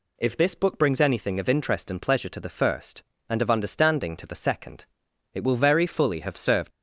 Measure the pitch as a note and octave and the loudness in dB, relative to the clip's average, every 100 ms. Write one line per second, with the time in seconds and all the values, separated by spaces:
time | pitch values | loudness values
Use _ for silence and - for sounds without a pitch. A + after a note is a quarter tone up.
0 | _ _ A#2 - F3+ - G3 - D3 C3 | _ _ -4 2 0 2 0 2 2 4
1 | C#3+ A#2+ - F#2 F#2+ C#3+ - G2 - F#2 | 2 2 -2 -2 0 0 0 -2 -2 -4
2 | - C3+ F#2 - F2+ - B2 C2+ - - | 0 0 0 -8 -10 0 0 0 -8 -14
3 | _ _ _ A2+ A2+ A2+ G#2 - D#3 D#3 | _ _ _ -2 2 2 0 2 2 2
4 | E2+ D#2+ - - - - - A#1+ - _ | -4 -6 -10 -4 -4 -4 -10 -18 -20 _
5 | _ _ _ G2 A2+ B2 C#3+ D#3 E3+ - | _ _ _ -4 -2 2 4 4 2 0
6 | C3+ E2 F#2 - - G#2 E2 _ | 0 0 -6 -4 0 0 -2 _